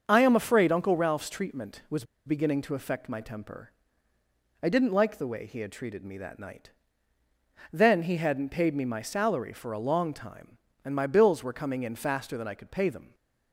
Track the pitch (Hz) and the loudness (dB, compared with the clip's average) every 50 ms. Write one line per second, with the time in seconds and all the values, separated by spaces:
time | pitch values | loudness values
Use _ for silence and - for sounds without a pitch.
0 | _ - 208 233 262 254 240 220 - - 247 220 185 156 165 175 180 202 180 160 | _ 6 6 6 8 8 6 4 4 4 4 6 6 6 4 2 2 0 2 2
1 | 170 165 151 147 - - - - 196 175 - 135 107 101 - - _ _ 151 156 | 2 0 0 -2 -4 -10 -8 -6 -8 -6 -6 -10 -10 -10 -12 -18 _ _ -6 -6
2 | - _ _ _ _ 139 151 143 156 151 143 143 139 - 147 131 - - 135 - | -6 _ _ _ _ -4 -2 0 0 0 0 -2 -2 -4 -6 -6 -4 -6 -6 -6
3 | - - 113 110 110 - 113 208 208 - - - - - _ _ _ _ _ _ | -6 -10 -10 -10 -8 -10 -12 -12 -12 -12 -14 -16 -16 -20 _ _ _ _ _ _
4 | _ _ _ _ _ _ _ _ _ _ _ _ - 170 - - 262 233 185 196 | _ _ _ _ _ _ _ _ _ _ _ _ -2 2 2 4 2 4 4 2
5 | 214 214 - - 147 123 113 107 110 104 - 120 107 101 - - 131 117 104 92 | 2 2 0 -6 -6 -6 -6 -8 -10 -10 -8 -8 -8 -8 -8 -10 -10 -10 -10 -10
6 | 95 98 95 95 95 82 - - 104 92 - - _ - _ _ _ _ _ _ | -12 -12 -12 -10 -12 -12 -12 -12 -14 -14 -16 -18 _ -20 _ _ _ _ _ _
7 | _ _ _ _ _ _ _ _ _ _ _ - - - - 160 214 233 214 170 | _ _ _ _ _ _ _ _ _ _ _ -20 -20 -14 2 6 6 6 6 4
8 | 170 175 180 160 170 156 139 131 139 135 - 175 170 165 147 143 131 123 117 110 | 2 -2 -2 0 0 0 0 0 -2 -4 0 2 2 2 2 0 -2 -2 -4 -4
9 | 110 - - 202 208 226 185 135 107 - - - - 123 110 107 113 131 156 175 | -8 -6 -4 0 0 0 0 0 -4 -6 -10 -10 -8 -8 -6 -4 -2 0 0 0
10 | 175 160 139 - 123 104 90 90 82 _ - _ _ _ _ _ _ 135 143 139 | 0 -2 -4 -8 -12 -14 -16 -18 -20 _ -20 _ _ _ _ _ _ -6 -4 -2
11 | 139 139 131 202 220 208 165 123 120 127 123 - 151 139 131 131 123 110 113 - | -2 4 8 8 8 8 6 2 -4 -8 -8 -6 -4 -4 -4 -4 -4 -6 -6 -4
12 | - 147 139 135 - - 143 117 113 107 101 - 107 - - 185 196 180 120 - | -4 -4 -4 -4 -6 -8 -8 -8 -6 -8 -10 -10 -14 -10 -4 -2 -2 -2 -2 -6
13 | - - _ _ _ _ _ _ _ _ | -16 -20 _ _ _ _ _ _ _ _